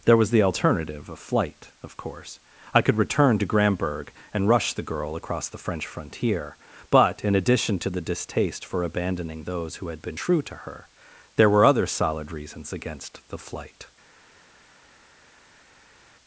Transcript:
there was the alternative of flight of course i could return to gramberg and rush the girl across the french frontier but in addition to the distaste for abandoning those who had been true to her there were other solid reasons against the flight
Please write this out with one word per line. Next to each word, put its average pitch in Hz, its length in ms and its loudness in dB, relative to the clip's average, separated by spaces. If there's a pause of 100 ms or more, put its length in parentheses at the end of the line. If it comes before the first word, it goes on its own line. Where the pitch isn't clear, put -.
there 117 120 8
was 107 140 2
the 113 100 6
alternative 90 680 0
of 82 100 -12
flight - 540 -4 (100)
of - 120 -16
course - 440 -12 (340)
i - 80 6
could 113 160 2
return 113 400 4
to 98 80 2
gramberg 87 640 0 (240)
and 98 160 2
rush 117 240 2
the - 80 -6
girl 76 340 -4
across 82 320 -6
the - 120 -12
french 82 260 -6
frontier 80 720 -6 (320)
but 110 340 4
in 101 120 4
addition 101 420 2
to 92 140 -4
the 90 100 -4
distaste 87 640 -4
for 92 160 -2
abandoning 85 600 -4
those 85 320 -6
who 87 140 -8
had 80 120 -10
been 80 160 -8
true 170 280 0
to - 120 -12
her - 340 -16 (460)
there 110 140 8
were 104 160 8
other 127 200 6
solid 78 460 -2
reasons 76 420 -12
against - 540 -12
the - 120 -10
flight - 520 -14 (2250)